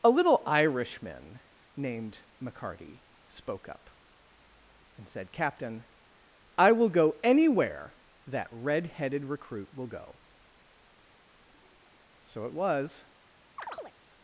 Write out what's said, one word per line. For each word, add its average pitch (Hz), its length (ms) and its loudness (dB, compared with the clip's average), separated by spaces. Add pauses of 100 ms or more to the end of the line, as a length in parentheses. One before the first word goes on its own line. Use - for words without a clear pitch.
A 233 60 8
little 311 380 4
Irishman 120 920 -2 (340)
named 113 460 -8 (200)
McCarty 98 600 -12 (260)
spoke - 420 -12
up, - 220 -18 (1040)
and 101 100 -18
said, 95 240 -12
"Captain, 131 540 -6 (720)
I 190 140 8
will 226 180 4
go 160 340 4
anywhere 214 680 4 (320)
that 127 260 -6
red 147 360 -2
headed 143 380 -4
recruit 131 500 -8
will 127 100 -8
go." 104 300 -14 (2000)
So 107 200 -12
it 123 80 -8
was 156 520 -4 (1200)